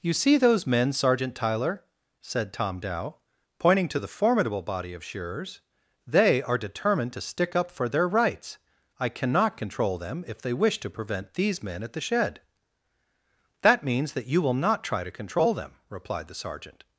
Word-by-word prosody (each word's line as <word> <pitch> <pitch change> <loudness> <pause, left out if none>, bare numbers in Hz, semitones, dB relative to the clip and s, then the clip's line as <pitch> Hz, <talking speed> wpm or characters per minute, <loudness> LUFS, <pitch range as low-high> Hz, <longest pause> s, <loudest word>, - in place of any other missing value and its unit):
"You 170 -1 0
see 280 - +6
those 235 -7 +5
men, 125 +1 +2
Sergeant 130 -2 +2
Tyler," 110 -2 -1 0.4
said 110 -6 -4
Tom 95 -2 -3
Dow, 90 -3 -6 0.4
pointing 185 +1 +5
to 145 - -1
the - - -8
formidable 205 - +2
body 90 -1 -6
of 85 - -12
shearers, 90 -3 -8 0.5
"they 125 - +5
are 125 -3 0
determined 120 - -1
to - - -9
stick 175 0 -2
up 175 0 +1
for 125 -7 -3
their 175 +9 +2
rights. 230 +5 0 0.4
I - - -1
cannot 150 - +1
control 95 -3 -2
them 90 - -7
if 110 -1 -10
they 125 0 -3
wish 215 - +2
to - - -9
prevent 105 -3 -6
these 195 0 0
men 95 -1 -7
at 115 0 -9
the 160 - -6
shed." 235 +7 0 1.2
'.'That 240 - +6
means 135 +3 -1
that 130 -3 -5
you 160 +7 +3
will 130 -7 +1
not 205 +12 +1
try - - -2
to - - -10
control - - +1
them," - - -9
replied - - -7
the - - -16
sergeant. - - -10
130 Hz, 185 wpm, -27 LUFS, 110-180 Hz, 1.2 s, see